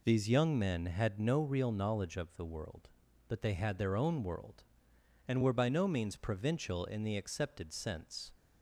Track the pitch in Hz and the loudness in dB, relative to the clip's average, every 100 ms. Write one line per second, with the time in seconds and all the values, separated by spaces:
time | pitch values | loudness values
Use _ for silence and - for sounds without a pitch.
0 | - 113 104 127 160 139 98 85 87 87 | 4 2 4 4 4 2 2 0 -2 0
1 | 110 101 107 139 147 135 127 104 101 110 | 0 2 2 2 2 0 0 0 0 0
2 | 90 95 85 - 82 80 82 - - - | -2 -4 -8 -6 -8 -8 -10 -14 -20 -20
3 | _ _ _ 113 110 87 107 95 98 98 | _ _ _ -2 0 0 0 0 0 2
4 | 156 160 92 82 - - - _ _ - | 2 0 -2 -4 -8 -18 -20 _ _ -20
5 | _ - - 127 131 120 123 151 196 143 | _ -16 -2 2 4 4 2 4 2 2
6 | 107 - - 95 127 165 - 87 90 107 | -2 -4 -4 0 0 -2 -2 -2 -2 -2
7 | 107 101 - - 147 - 80 - 113 82 | -2 -2 -4 -4 -4 -4 -10 -6 -6 -6
8 | - - - - _ _ | -8 -14 -14 -18 _ _